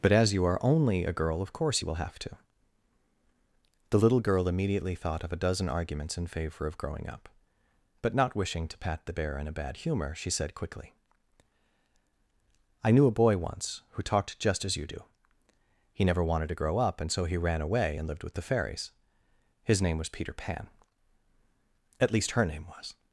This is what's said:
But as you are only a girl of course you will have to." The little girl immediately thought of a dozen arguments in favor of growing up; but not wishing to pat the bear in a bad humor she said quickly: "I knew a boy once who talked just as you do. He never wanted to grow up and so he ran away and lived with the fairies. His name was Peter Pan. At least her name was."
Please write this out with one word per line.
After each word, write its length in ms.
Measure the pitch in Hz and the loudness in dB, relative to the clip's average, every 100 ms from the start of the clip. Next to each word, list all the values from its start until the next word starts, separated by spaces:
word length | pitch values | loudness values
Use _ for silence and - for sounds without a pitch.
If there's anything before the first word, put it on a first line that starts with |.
But 100 | 98 | 6
as 220 | 104 110 | 6 6
you 100 | 98 | 4
are 180 | 90 90 | 2 4
only 420 | 123 160 139 92 | 4 4 4 2
a 80 | 87 | 0
girl 280 | 87 80 80 | 0 0 0
of 120 | 98 | -4
course 300 | - 160 - | -2 -2 0
you 60 | 82 | -2
will 80 | |
have 240 | 80 80 - | -4 -4 -6
to." 180 | - - _ _ _ _ _ _ _ _ _ _ _ _ _ _ _ | -8 -10 _ _ _ _ _ _ _ _ _ _ _ _ _ _ _
The 80 | 107 | 6
little 220 | 113 127 | 6 6
girl 260 | 107 95 90 | 4 2 2
immediately 480 | 90 98 98 90 | 0 0 0 -2
thought 300 | 87 85 78 | -4 -4 -4
of 80 | 82 | -6
a 100 | 85 | -2
dozen 260 | 92 92 90 | -2 0 -2
arguments 480 | 80 82 73 76 - | -2 -2 -6 -6 -6
in 100 | 85 | -6
favor 400 | 82 80 - 78 | -6 -6 -6 -8
of 100 | - | -6
growing 320 | 71 73 - | -8 -8 -10
up; 180 | - - _ _ _ _ _ _ _ | -12 -18 _ _ _ _ _ _ _
but 140 | 117 | -2
not 180 | 120 127 | 0 0
wishing 360 | - 92 85 80 | 0 -4 -4 -6
to 80 | - | -6
pat 300 | - 78 - | -6 -6 -6
the 60 | |
bear 240 | 82 76 71 | -4 -4 -4
in 120 | 76 | -6
a 100 | 78 | -6
bad 160 | 71 | -8
humor 400 | - 165 135 71 | -6 -4 -2 -4
she 160 | 80 90 | -6 -6
said 240 | - 73 | -4 -6
quickly: 380 | - - - - _ _ _ _ _ _ _ _ _ _ _ _ _ _ _ _ _ _ _ | -8 -12 -12 -18 _ _ _ _ _ _ _ _ _ _ _ _ _ _ _ _ _ _ _
"I 120 | 110 | 6
knew 140 | 123 139 | 6 6
a 140 | 107 | 6
boy 160 | 113 98 | 4 4
once 460 | 82 - - - _ | -2 -8 -10 -10 _
who 120 | - | -8
talked 360 | - 104 - - | 0 0 0 -2
just 240 | 107 95 | -2 0
as 140 | 98 - | -4 -6
you 100 | 73 | -6
do. 160 | - - _ _ _ _ _ _ _ _ | -12 -16 _ _ _ _ _ _ _ _
He 120 | - | 2
never 180 | 95 87 | 2 4
wanted 240 | 82 82 78 | 2 0 -2
to 140 | 82 | -2
grow 180 | 78 95 | 0 2
up 220 | 117 - | 0 -2
and 100 | 85 | -4
so 140 | - | -2
he 120 | 85 87 | -2 0
ran 240 | 85 82 | 0 0
away 380 | 78 117 87 76 | 0 0 0 -2
and 100 | |
lived 200 | 78 76 | -6 -6
with 100 | 85 | -6
the 80 | - | -8
fairies. 480 | - 127 60 - - _ _ _ _ _ _ _ | -2 -2 -2 -6 -12 _ _ _ _ _ _ _
His 180 | - 101 | 0 2
name 180 | 90 80 | 4 0
was 100 | 80 | -4
Peter 240 | - - | -8 -10
Pan. 380 | - - 85 - _ _ _ _ _ _ _ _ _ _ _ _ _ | -8 -8 -8 -10 _ _ _ _ _ _ _ _ _ _ _ _ _
At 100 | 123 | 2
least 220 | 113 - | 2 2
her 120 | - | 0
name 220 | 92 76 87 | 0 -2 -12
was." 300 | - - - _ | -16 -18 -18 _